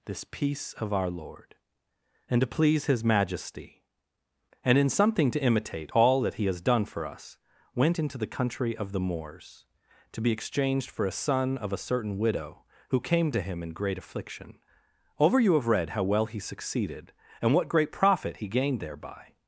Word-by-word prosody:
this - - -7
peace 145 0 -4
of 105 -2 -5
our 95 -2 +1
Lord, 85 -3 -12 0.7
and 120 0 +3
to 130 - +3
please 155 +2 +2
His 125 -5 +1
Majesty, 100 -6 -1 0.8
and 125 +1 +6
in 140 0 +4
something 200 - +3
to 150 - -2
imitate 110 - 0
all 125 +4 +6
that - - -1
He 105 - -2
has 90 -3 -1
done 120 +1 +3
for - - -7
us, - - -12 0.4
went 160 +8 +3
into 145 -4 -2
the 110 -3 -3
country 125 -2 -2
of 105 -2 -6
the 95 - -2
Moors, 85 -5 -7 0.5
to - - -8
be 120 +1 +3
exchanged 135 +4 -1
for - - -3
a 95 - -1
son 130 +4 0
of 105 -5 -6
a - - -1
certain 110 -6 -3
widow, 110 +1 -2 0.2
who 130 - +2
came 170 +2 +1
to 115 - 0
him 90 -2 -6
in 80 -1 -8
great 100 +2 -3
affliction; 90 -4 -11 0.6
over 165 - +6
you 210 -8 +5
have 145 -7 +2
read 115 -2 +2
how 105 -3 -1
well 105 +3 +2
he 110 -1 -8
succeeded, 95 - -5 0.3
and 115 +2 +3
what 175 - +3
great 155 -2 +2
profit 195 -2 +2
he 105 - -6
gained 130 +4 0
thereby. 75 -3 -11
115 Hz, 190 wpm, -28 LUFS, 100-140 Hz, 0.8 s, and